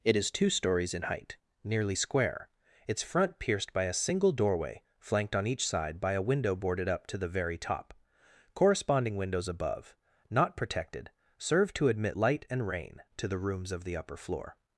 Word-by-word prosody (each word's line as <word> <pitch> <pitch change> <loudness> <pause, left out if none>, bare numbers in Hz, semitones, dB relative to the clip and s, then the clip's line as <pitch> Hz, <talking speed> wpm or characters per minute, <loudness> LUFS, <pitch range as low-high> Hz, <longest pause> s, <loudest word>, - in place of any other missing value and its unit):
It 115 - +6
is 105 -1 +2
two 200 - +3
stories 90 - +2
in 85 - -5
height, - - -5 0.3
nearly 105 -2 0
square, 95 - +1 0.4
its - - -1
front 190 +2 +2
pierced 100 -2 -1
by 95 - +1
a 90 -1 -1
single 190 - +4
doorway 105 - 0 0.2
flanked 105 0 0
on 100 +1 +1
each 125 +2 +1
side 80 +1 -2
by 95 0 0
a 95 -1 0
window 130 -4 +2
boarded 90 0 -1
up 90 - -1
to 100 - -6
the 90 - -2
very 85 -2 -2
top. - - -5 0.6
Corresponding 145 - +4
windows 95 -2 -2
above, 85 -2 -5 0.3
not - - +3
protected, - - -5 0.3
serve 190 +6 +3
to 145 - +3
admit 105 -5 0
light 130 - +2
and 125 -4 -2
rain 90 -3 -6
to - - -3
the 95 - -3
rooms 95 -1 -4
of 90 -1 -6
the 90 -2 -5
upper 80 - -9
floor. - - -8
100 Hz, 185 wpm, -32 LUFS, 90-125 Hz, 0.6 s, It